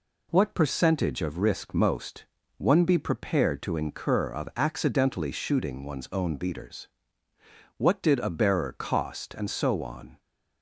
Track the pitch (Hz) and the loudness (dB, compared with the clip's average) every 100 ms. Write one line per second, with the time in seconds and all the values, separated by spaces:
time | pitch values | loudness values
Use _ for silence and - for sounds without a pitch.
0 | _ _ _ 170 208 - 156 - 165 160 | _ _ _ 2 2 2 0 4 2 4
1 | 82 64 78 80 104 - - 85 104 64 | 0 0 -4 2 0 0 -2 2 2 0
2 | - - - _ _ _ 95 156 170 175 | -6 -16 -20 _ _ _ 4 4 4 2
3 | - 123 - 156 101 71 - 80 78 - | 0 -6 -2 0 2 0 -2 -2 -2 -4
4 | - 120 69 62 76 - 151 - 143 123 | -2 0 0 -4 -6 -4 -4 -2 -2 2
5 | 135 98 73 - - 143 76 65 69 69 | 0 0 -4 -4 -2 -2 -2 -6 -8 -8
6 | - 95 90 71 90 78 58 - - _ | -6 -2 -2 -2 -4 -6 -10 -16 -18 _
7 | _ _ _ _ _ - _ _ 135 202 | _ _ _ _ _ -20 _ _ 0 2
8 | 165 131 104 82 104 92 69 - - 110 | 2 2 0 2 2 4 0 -6 -2 -2
9 | 69 - - - 104 - 139 95 64 60 | -2 -10 -12 -6 -6 -2 -2 0 -4 -10
10 | 64 76 _ _ _ _ | -14 -20 _ _ _ _